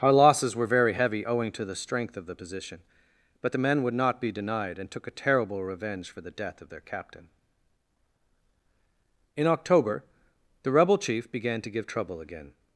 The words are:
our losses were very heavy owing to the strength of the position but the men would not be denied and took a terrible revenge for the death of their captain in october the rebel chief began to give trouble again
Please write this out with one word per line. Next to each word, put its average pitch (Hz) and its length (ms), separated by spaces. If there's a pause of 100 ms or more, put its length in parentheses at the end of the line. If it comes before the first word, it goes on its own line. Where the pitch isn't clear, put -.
our 135 120
losses 139 420
were 117 120
very 120 260
heavy 107 340
owing 117 260
to 107 140
the 92 100
strength - 400
of 90 100
the 87 100
position 90 480 (580)
but 123 100
the 127 80
men 139 240
would 123 120
not 123 260
be 117 100
denied 101 480
and 95 120
took - 180
a - 80
terrible 107 480
revenge 95 460
for - 100
the 85 100
death 95 320
of 71 80
their 76 120
captain 90 480 (2000)
in 151 120
october 151 580 (580)
the 131 100
rebel 180 260
chief 117 320
began 113 300
to 107 100
give 104 160
trouble 90 320
again 78 340 (240)